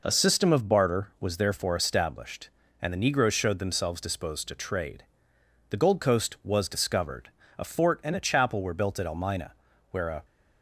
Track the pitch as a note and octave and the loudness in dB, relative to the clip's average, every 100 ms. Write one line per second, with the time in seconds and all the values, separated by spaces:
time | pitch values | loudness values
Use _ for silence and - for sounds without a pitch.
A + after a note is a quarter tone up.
0 | - - F#3+ - F#3 D3 G2+ G#2 F#2+ F2+ | 0 2 4 4 4 4 6 4 6 2
1 | G2 _ F#2+ E2+ G2+ G2 F#2 F2 - G2 | -4 _ -6 0 0 2 -2 0 0 0
2 | E2 A#1 - - - _ _ _ F2 F2+ | 0 -6 -14 -16 -18 _ _ _ -6 0
3 | B2 C#3+ A2 - A2+ F#2+ F#2+ - F2 F2 | 0 4 2 2 0 0 -2 -2 -4 -4
4 | F2 - E2 D2+ - - - F#2+ D2+ - | -8 -6 -6 -6 -10 -10 -4 -4 -4 -10
5 | - _ _ _ _ _ _ G2+ E3+ G3+ | -20 _ _ _ _ _ _ 0 2 2
6 | C3+ A#2 - - G2 G#2 F#2+ - - G2 | 2 2 0 -8 0 0 0 -4 -2 0
7 | D#2 B1 - _ _ - - - E3+ D#3 | -2 -8 -16 _ _ -12 -8 0 2 2
8 | D3+ F3+ - C#3+ B2+ G#2+ F#2 F2 G2+ - | -4 -4 0 2 2 0 -4 -2 -2 -2
9 | E2+ D#2+ F#2+ F#2+ D2 _ _ _ _ F#2 | -4 -2 -2 -4 -6 _ _ _ _ -4
10 | E2+ D#2 - _ _ _ | -4 -6 -10 _ _ _